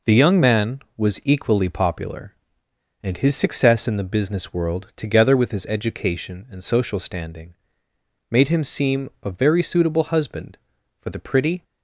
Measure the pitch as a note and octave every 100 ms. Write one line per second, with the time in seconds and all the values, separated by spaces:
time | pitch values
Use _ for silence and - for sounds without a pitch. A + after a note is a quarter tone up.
0 | - A2 D3+ F#3+ C3 A2 G#2+ C3+ _ -
1 | G#2+ G2 C#3 C#3+ - G#2 F#2 - F2+ -
2 | F#2+ - G2+ _ _ _ _ _ _ _
3 | G2 F#2 C#3 - - - B2 A#2 - G#2
4 | F#2+ G#2+ G2 G2 - F2+ E2+ F2 - -
5 | G#2+ A2 A2+ C3+ B2 G2+ - G#2+ A2+ -
6 | G2 F2 - F2+ A#2 F#2 - A#2+ - G2
7 | - F2+ E2 E2 E2+ _ _ _ _ _
8 | _ _ _ A#2 C#3 E3 D3 - C#3 C3+
9 | C3+ _ G2+ F2+ C#3 E3 - F3 D#3+ D#3+
10 | D3+ D#3+ D3 - - - _ _ _ _
11 | F#2 F2 - C3+ D3 F3+ _ _